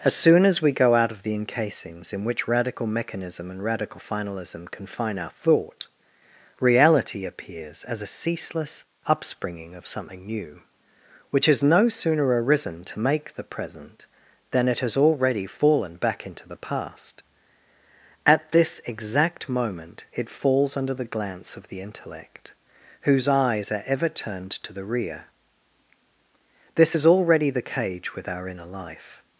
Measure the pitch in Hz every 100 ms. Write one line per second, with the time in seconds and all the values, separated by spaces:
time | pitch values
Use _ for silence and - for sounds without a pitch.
0 | 139 - 165 170 196 175 156 127 127 117
1 | 117 107 107 107 107 - 107 - 85 85
2 | 82 98 107 120 - 120 123 - 113 110
3 | - 98 92 - 90 92 107 110 104 -
4 | - 104 104 98 87 85 85 - 98 -
5 | 113 98 85 _ 160 143 82 _ - _
6 | _ _ _ _ _ _ 127 120 151 151
7 | 110 104 92 - - 85 78 - - 110
8 | 104 - 165 170 - 165 151 - - _
9 | - 156 - - 92 85 82 90 - 113
10 | 82 92 95 110 80 73 _ _ _ _
11 | _ - _ 139 156 139 139 170 233 -
12 | 165 156 135 120 120 147 95 82 87 -
13 | 120 151 - - - - 82 80 - -
14 | - _ _ _ _ 131 123 120 123 135
15 | 151 147 131 113 95 - 147 147 90 85
16 | 117 104 98 - - 87 - 139 95 -
17 | - - _ _ _ _ _ _ _ _
18 | _ _ - 151 - 170 160 - - 110
19 | 107 123 170 - - 127 117 87 82 -
20 | - - 117 - 139 135 139 139 135 131
21 | 117 110 101 92 - - - 95 98 101
22 | 95 80 - - - _ _ _ - -
23 | 147 135 135 139 131 107 101 104 117 135
24 | 160 - - 95 95 - - 98 98 120
25 | 92 76 - _ _ _ _ _ _ _
26 | _ _ _ _ _ _ _ - 160 160
27 | 156 185 170 160 147 127 - 139 107 90
28 | - - 92 90 92 90 87 95 87 80
29 | - - _